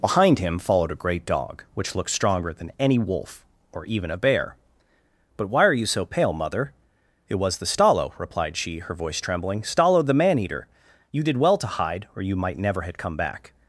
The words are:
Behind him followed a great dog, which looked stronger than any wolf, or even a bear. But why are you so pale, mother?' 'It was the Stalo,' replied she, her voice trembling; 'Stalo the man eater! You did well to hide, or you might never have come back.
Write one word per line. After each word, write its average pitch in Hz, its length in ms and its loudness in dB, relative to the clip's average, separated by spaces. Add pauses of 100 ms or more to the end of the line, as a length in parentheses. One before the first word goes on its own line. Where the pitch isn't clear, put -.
Behind 180 380 6
him 87 200 -2
followed 90 320 2
a 78 60 -6
great 87 300 -2
dog, 71 380 -4 (100)
which - 200 -6
looked 92 160 -4
stronger 87 440 0
than 85 240 -12
any 135 200 4
wolf, 92 460 -4 (260)
or 82 140 -12
even 98 260 -4
a 82 60 -4
bear. 107 400 0 (800)
But 98 140 -4
why 143 140 4
are 190 100 4
you 117 100 0
so 98 220 -2
pale, 147 260 0
mother?' 80 400 -4 (560)
'It 107 60 -4
was 95 240 0
the 95 80 -6
Stalo,' 110 520 2
replied 82 380 -4
she, 82 220 -6
her 82 160 -8
voice 82 260 -6
trembling; 95 420 -4
'Stalo 175 400 4
the 139 120 2
man 165 240 4
eater! 76 280 -6 (460)
You 147 100 -2
did 147 140 0
well 170 220 4
to - 80 -4
hide, 90 400 -4 (100)
or 95 60 -6
you 95 120 0
might 92 240 -2
never 92 240 0
have 85 140 -8
come 85 200 -6
back. - 360 -6 (160)